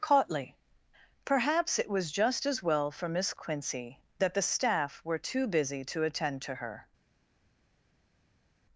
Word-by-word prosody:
Cautley" 285 -7 +3 0.7
Perhaps 300 +5 +3
it - - 0
was 190 -6 -1
just 230 - +2
as 270 -7 0
well 150 -3 +2
for 170 +4 -6
Miss 180 +4 0
Quincey 135 -5 -5 0.2
that 185 -2 +2
the 200 - +2
staff 185 - +2
were 165 -1 -2
too 260 0 -1
busy 140 - 0
to 160 +4 -2
attend 150 -3 -1
to 135 - -5
her. 115 -4 -9
165 Hz, 135 wpm, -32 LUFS, 145-235 Hz, 0.7 s, Cautley